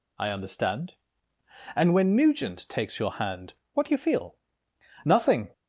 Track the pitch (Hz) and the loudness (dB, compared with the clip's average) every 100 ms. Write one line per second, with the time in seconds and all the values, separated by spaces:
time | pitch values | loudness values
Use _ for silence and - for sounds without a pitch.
0 | _ _ 104 101 95 - 104 107 180 _ | _ _ -4 -4 -8 -2 -2 -2 -8 _
1 | _ _ _ _ _ - - - 170 180 | _ _ _ _ _ -20 -8 0 4 4
2 | 190 214 311 294 110 87 - - 110 - | 4 4 4 2 -6 -8 -8 -6 -4 -2
3 | 104 - 104 92 92 _ _ - 294 277 | -4 -2 -4 -4 -12 _ _ -4 -2 -2
4 | 330 294 90 _ _ _ _ _ _ - | 0 -2 -4 _ _ _ _ _ _ -6
5 | 147 196 - 139 101 _ | 2 4 4 0 -2 _